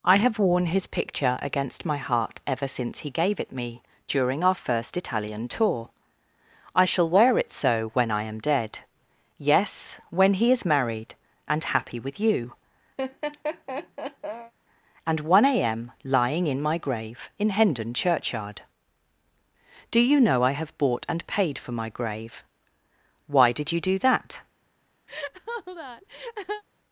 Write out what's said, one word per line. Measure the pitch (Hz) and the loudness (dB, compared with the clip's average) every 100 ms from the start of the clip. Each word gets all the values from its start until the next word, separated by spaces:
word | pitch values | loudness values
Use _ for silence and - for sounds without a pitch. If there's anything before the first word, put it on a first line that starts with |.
I | 180 | 4
have | 196 233 220 | 4 4 2
worn | 190 175 | 2 2
his | 180 185 - | 2 0 -2
picture | - - - 131 127 | -4 -4 0 0 0
against | 143 139 139 - | -4 -4 -4 -6
my | 165 143 | -4 -6
heart | 131 120 113 - - | 0 0 0 -6 -6
ever | 131 135 | -4 -4
since | - 120 - | -4 -4 -6
he | 147 | -6
gave | 127 185 208 | -2 -2 -2
it | - | -6
me, | 131 120 117 _ _ - | -6 -8 -10 _ _ -4
during | 143 127 143 | 0 0 2
our | 185 | 0
first | 185 - 117 117 - | 0 -2 -2 -2 -6
Italian | - 110 107 107 120 | -4 -4 -4 -6 -6
tour. | - 214 127 - _ _ _ _ _ _ _ - | 0 0 0 -8 _ _ _ _ _ _ _ -2
I | 175 185 | 2 4
shall | - 165 | 4 4
wear | 180 240 196 | 6 6 4
it | - | 0
so | - 135 113 113 | 0 2 2 0
when | 127 113 | 0 0
I | 107 | 0
am | 110 110 | -2 -4
dead. | 147 139 113 - - _ _ _ _ _ | 0 0 -2 -10 -18 _ _ _ _ _
Yes, | 143 156 208 - - - _ | 4 4 4 -4 -6 -12 _
when | 170 196 | 2 4
he | 190 233 | 4 4
is | 254 | 2
married, | 175 147 120 113 113 - _ _ - | 2 2 0 -4 -10 -18 _ _ -4
and | 151 | -4
happy | - 131 - 120 | 0 -2 -2 -8
with | 131 160 | -8 -2
you, | 220 151 120 - _ _ _ - 262 - 294 294 294 359 - 262 - - 262 _ 196 233 233 _ _ _ _ _ - | 0 0 -4 -14 _ _ _ -10 -10 -8 -10 -6 -8 -8 -8 -8 -8 -12 -12 _ -12 -12 -16 _ _ _ _ _ -2
and | 160 | -2
one | 151 190 269 | 6 6 6
A | 247 | 2
M | 117 113 120 - | 0 -2 -8 -12
lying | 135 131 123 160 | 0 2 2 0
in | 175 135 | 0 0
my | 151 165 | -2 -2
grave | 147 113 110 117 - _ | -2 -4 -6 -12 -18 _
in | 214 | 0
Hendon | 196 214 123 113 | 4 2 2 -4
Churchyard. | 123 180 165 - 113 104 101 - _ _ _ _ _ _ _ _ _ _ - _ | -2 0 0 -2 -6 -8 -12 -18 _ _ _ _ _ _ _ _ _ _ -20 _
Do | 233 | 2
you | 240 294 | 4 6
know | 220 127 | 6 4
I | 127 | 2
have | 139 160 - | 0 -8 0
bought | 139 120 - | 0 0 -2
and | 165 | -6
paid | - - 180 - | -4 -2 0 -2
for | - | -6
my | 120 113 | -6 -6
grave?" | - 117 107 113 - _ _ _ _ _ _ _ _ - | -4 -4 -4 -10 -16 _ _ _ _ _ _ _ _ 0
"Why | 143 123 | 4 6
did | 120 147 | 4 -2
you | 165 | -2
do | 180 190 | 0 2
that?" | 262 226 - - _ _ _ _ _ _ _ - 571 - - 466 359 349 269 240 392 587 523 453 370 415 _ _ _ | 2 0 -2 -14 _ _ _ _ _ _ _ -12 -12 -12 -8 -8 -8 -12 -12 -14 -18 -14 -12 -10 -8 -8 _ _ _